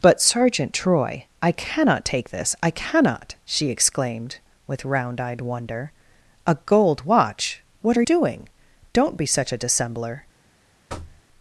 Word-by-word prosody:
"But, 175 Hz, -2 st, +7 dB
Sergeant 245 Hz, 0 st, +4 dB
Troy, 175 Hz, -7 st, 0 dB, 0.2 s
I 170 Hz, -, +4 dB
cannot 310 Hz, -, 0 dB
take -, -, -3 dB
this, -, -, -1 dB
I -, -, +2 dB
cannot!" 325 Hz, 0 st, 0 dB
she 150 Hz, -3 st, -1 dB
exclaimed, 120 Hz, 0 st, 0 dB, 0.3 s
with 135 Hz, -2 st, -8 dB
round 130 Hz, -2 st, -3 dB
eyed 120 Hz, 0 st, -7 dB
wonder. 120 Hz, +2 st, -8 dB, 0.5 s
"A 170 Hz, -3 st, +3 dB
gold 185 Hz, -11 st, +4 dB
watch! 230 Hz, +6 st, +1 dB, 0.2 s
What 235 Hz, +2 st, +3 dB
are -, -, +5 dB
doing? 330 Hz, +9 st, +1 dB, 0.5 s
Don't 265 Hz, +6 st, +2 dB
be 155 Hz, -, -3 dB
such 135 Hz, 0 st, +1 dB
a 125 Hz, -, -4 dB
dissembler!" 120 Hz, +1 st, -2 dB
140 Hz, 135 wpm, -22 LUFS, -, 0.5 s, But